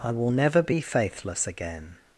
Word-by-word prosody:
"I 120 - -3
WILL 120 +1 0
NEVER 150 +7 +4
BE 165 -1 0
FAITHLESS 120 -6 -2
AGAIN." 85 0 -10
120 Hz, 165 wpm, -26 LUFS, 90-145 Hz, -, NEVER